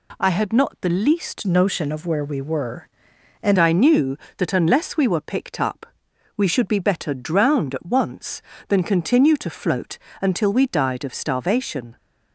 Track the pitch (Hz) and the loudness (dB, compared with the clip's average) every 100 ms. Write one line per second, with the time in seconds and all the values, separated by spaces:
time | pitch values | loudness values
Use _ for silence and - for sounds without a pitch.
0 | _ - 190 175 208 226 - - 180 175 | _ -2 0 0 2 2 0 -2 -2 0
1 | 226 330 - - 196 175 190 - 147 151 | 2 0 -2 -6 0 2 2 0 -4 -4
2 | 175 156 147 139 139 156 123 117 - _ | -2 -4 -2 -6 -4 -4 -4 -8 -16 _
3 | _ _ _ _ 202 196 165 170 277 285 | _ _ _ _ 0 4 4 4 4 4
4 | 135 135 - - 175 185 165 269 - - | 2 -4 -12 -6 -2 0 2 2 0 -2
5 | 262 165 - 196 - - 127 - - _ | 0 0 -2 -8 -8 -4 -4 -4 -20 _
6 | _ _ _ - 190 - 202 202 185 170 | _ _ _ -2 0 0 0 0 0 -2
7 | - 131 123 170 247 302 143 131 175 254 | -4 -6 -2 0 2 2 -2 -6 -2 -2
8 | 156 104 - - - - - 196 175 185 | -2 -8 -14 -14 -16 -20 -2 -2 2 0
9 | 165 247 285 302 165 - 165 127 - - | 2 4 4 2 -2 -4 -2 -2 -4 -16
10 | - - 190 175 202 214 269 160 131 127 | -20 -4 -2 0 0 2 0 0 -2 -4
11 | 131 - - 127 127 240 - 135 117 - | -8 -6 -4 -2 0 -2 -2 -8 -10 -20
12 | _ _ _ | _ _ _